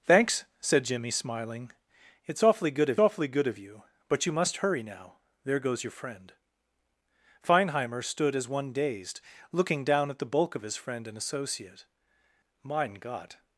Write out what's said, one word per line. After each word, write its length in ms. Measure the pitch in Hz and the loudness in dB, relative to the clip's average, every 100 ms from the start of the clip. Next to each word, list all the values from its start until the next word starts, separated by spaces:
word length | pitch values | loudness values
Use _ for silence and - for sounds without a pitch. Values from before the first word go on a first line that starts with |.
"Thanks," 420 | - 180 233 - - _ | 8 6 6 -2 -6 _
said 260 | - 147 | 2 2
Jimmy, 260 | 123 127 120 | 2 -4 -2
smiling. 600 | - 131 113 113 117 123 - _ _ - _ | -4 -4 -6 -6 -10 -14 -18 _ _ -20 _
"It's 180 | - 151 | -10 6
awfully 280 | 220 214 165 | 6 6 0
good 180 | 135 147 | 2 2
of 120 | 127 | 6
awfully 300 | 208 - 143 | 4 4 0
good 180 | 135 135 | 2 0
of 120 | 104 | -2
you, 260 | 98 104 - _ _ | -14 -18 -20 _ _
but 180 | 139 180 | 0 0
you 60 | |
must 260 | 156 170 - | 0 -2 0
hurry 240 | 196 156 | -2 -2
now. 360 | 107 95 92 - _ _ | -6 -14 -16 -20 _ _
There 140 | 135 139 | -2 0
goes 240 | 131 120 | 0 -2
your 80 | 117 | -6
friend." 420 | - 135 98 92 _ _ _ _ _ _ _ _ _ _ _ | -10 -12 -12 -20 _ _ _ _ _ _ _ _ _ _ _
Feinheimer 600 | - 175 190 143 120 120 | 4 4 4 -2 -4 -6
stood 340 | - - 147 135 | -8 0 0 0
as 120 | 123 | -4
one 240 | 139 139 | -6 -4
dazed, 480 | 127 147 104 90 - - - - | -4 -4 -4 -10 -16 -18 -20 -4
looking 320 | 170 180 151 | -2 0 0
down 260 | 135 143 143 | 2 2 2
at 80 | 139 | -4
the 80 | 127 | -2
bulk 280 | 143 170 | 2 0
of 80 | 135 | -2
his 140 | 107 - | -8 -10
friend 300 | - 120 113 | -8 -8 -10
and 100 | 107 | -10
associate. 720 | - 143 139 - 95 95 - _ _ _ _ _ _ _ | -6 -6 -6 -8 -12 -20 -20 _ _ _ _ _ _ _
"Mein 320 | 135 151 131 | -4 -2 -2
Gott!" 440 | 101 117 117 85 - _ | -4 -10 -10 -12 -20 _